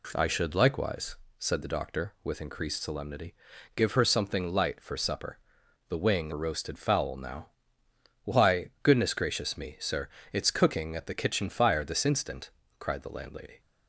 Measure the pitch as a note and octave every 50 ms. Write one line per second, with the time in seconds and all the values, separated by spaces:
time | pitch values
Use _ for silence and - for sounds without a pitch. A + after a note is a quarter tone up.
0 | - - - - D#2+ E2+ - - F2 D#2 C#2+ F2+ A#2 C#3 C#3 - - - - -
1 | - - - - - - _ _ - - - D#2 - D2+ D#2+ D2 - - - D#2+
2 | E2 - _ _ _ - D2+ - D#2 C#2+ - - E2+ D2+ - - - - D2+ D2
3 | D2 D2 D2 C#2+ E2 F2 _ _ _ - - - - - _ - A2 G#2 - C3
4 | A#2 - - A2+ G#2 G2 - F#2+ F2+ F2 F2+ G2 F2+ D#2 - - - - C#2+ -
5 | - - D2+ - - - - - _ _ _ _ _ _ _ _ _ _ F2+ D#2+
6 | E2+ A2 G2+ F2 D#2+ D#2 D#2 D2+ D#2+ D#2+ - - - - E2+ - - - G#2 F2
7 | D2 C2+ C2 C2 C2 B1 - E2 - _ _ _ _ _ _ _ _ _ _ _
8 | _ _ _ _ _ G#2 G2+ C3 A2 F#2+ F#2 F2+ - - _ _ _ C#3+ C#3 B2
9 | G2+ E2+ - - F2+ D2+ - - D2+ - - - D2 D2 D2+ - - - - C#2+
10 | C#2 - - - - - - G2+ - - - - F3+ D#3+ - - D#2 D#2+ D#2+ E2
11 | - - - - - G#2+ - - G2+ F2+ - - A#2 A2+ E2+ D2+ D2 - - -
12 | - C#3+ D3 - - - C2+ C2 - - _ _ _ _ _ _ - - C#2+ C#2
13 | - - - C2 B1 B1+ - - - - - - _ _ _ _ _